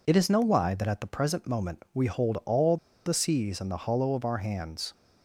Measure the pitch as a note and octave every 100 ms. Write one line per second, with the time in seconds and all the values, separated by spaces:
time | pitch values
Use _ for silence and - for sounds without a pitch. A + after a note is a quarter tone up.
0 | - F3+ F3+ G#3 A#3 D#3+ F2 G2 G#2+ G2+
1 | G2 - C#3+ C#3 - A#2 F2+ E2 - C3
2 | B2+ A2 A#2 G#2+ - D#3 D#3+ E3+ _ _
3 | - E3 - D3+ G#2 F#2 F#2+ E2+ - A#2+
4 | C3 C3+ B2+ A#2 G#2 G2+ E2 E2 - _
5 | _ _